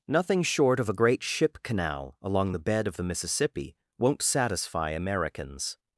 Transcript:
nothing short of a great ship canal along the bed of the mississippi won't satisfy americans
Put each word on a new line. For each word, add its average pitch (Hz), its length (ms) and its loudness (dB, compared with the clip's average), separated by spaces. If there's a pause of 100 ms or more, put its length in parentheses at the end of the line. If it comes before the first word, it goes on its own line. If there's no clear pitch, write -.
nothing 180 360 2
short 131 360 4
of 117 100 0
a 107 40 0
great 117 300 4
ship - 400 0
canal 76 580 -4
along 95 320 2
the 90 80 -4
bed 107 260 0
of 95 120 -4
the 92 60 -4
mississippi 85 720 -4 (240)
won't 131 240 2
satisfy 92 680 -2
americans 78 880 -4 (180)